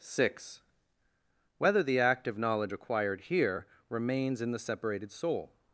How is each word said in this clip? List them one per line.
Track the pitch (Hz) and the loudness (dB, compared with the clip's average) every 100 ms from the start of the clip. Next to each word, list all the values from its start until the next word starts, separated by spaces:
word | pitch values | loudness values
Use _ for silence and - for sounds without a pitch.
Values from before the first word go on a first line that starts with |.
Six | - - 120 - - - _ _ _ _ _ _ _ _ _ _ | -6 2 2 0 -18 -20 _ _ _ _ _ _ _ _ _ _
Whether | 175 202 | 4 4
the | 139 127 | 2 4
Act | 123 127 127 | 4 4 -2
of | |
Knowledge | 104 117 107 104 | -2 0 0 -2
Acquired | 98 - 113 104 95 | -6 -2 0 0 -2
Here | - 175 113 92 - _ _ | -2 2 2 0 -8 _ _
Remains | 117 120 131 135 120 | -4 -2 0 -2 -2
in | 117 | -4
the | 117 | -4
Separated | - 107 110 101 101 | -6 -4 -4 -4 -8
Soul? | - 170 120 78 _ _ | -6 -2 -2 -6 _ _